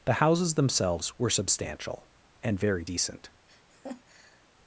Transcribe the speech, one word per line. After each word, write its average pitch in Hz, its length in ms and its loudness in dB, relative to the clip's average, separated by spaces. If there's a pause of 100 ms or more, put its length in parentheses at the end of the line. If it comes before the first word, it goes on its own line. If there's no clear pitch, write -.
The 120 80 2
houses 165 420 4
themselves 95 640 0
were 120 100 2
substantial - 760 -2 (340)
and 101 180 -2
very 92 280 0
decent. - 480 -6 (1400)